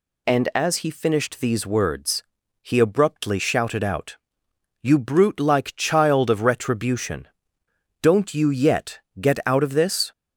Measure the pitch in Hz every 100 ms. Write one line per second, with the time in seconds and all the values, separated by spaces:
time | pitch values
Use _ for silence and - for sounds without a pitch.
0 | _ _ - 123 127 - 170 170 160 -
1 | 165 151 - - 120 113 98 107 92 69
2 | 71 - _ _ _ _ - 123 113 113
3 | 151 _ - 98 - 127 117 110 101 80
4 | - - _ _ _ _ _ _ 120 151
5 | 113 151 208 - 147 143 - - - 156
6 | 151 135 120 104 117 120 - 113 120 123
7 | - 69 - _ _ _ _ _ _ _
8 | 156 196 190 151 151 135 151 98 - -
9 | _ - 135 139 - 135 143 139 180 -
10 | - _ _